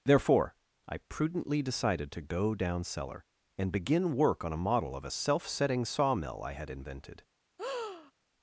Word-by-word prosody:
Therefore, 140 Hz, -1 st, +6 dB, 0.3 s
I -, -, -5 dB
prudently 155 Hz, -2 st, -1 dB
decided 120 Hz, -, 0 dB
to 85 Hz, -, -8 dB
go 90 Hz, +8 st, 0 dB
down 90 Hz, -3 st, -1 dB
cellar, -, -, -6 dB, 0.3 s
and 95 Hz, -1 st, -1 dB
begin 150 Hz, -, +2 dB
work 150 Hz, +4 st, +4 dB
on 85 Hz, -, -3 dB
a 80 Hz, -, -3 dB
model 85 Hz, -6 st, +1 dB
of 70 Hz, +1 st, -9 dB
a 70 Hz, -, -7 dB
self -, -, +1 dB
setting 130 Hz, -4 st, +1 dB
sawmill 135 Hz, +3 st, +1 dB
I 70 Hz, -, -6 dB
had 75 Hz, +1 st, -9 dB
invented. 70 Hz, +1 st, -12 dB
100 Hz, 155 wpm, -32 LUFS, -, 0.3 s, Therefore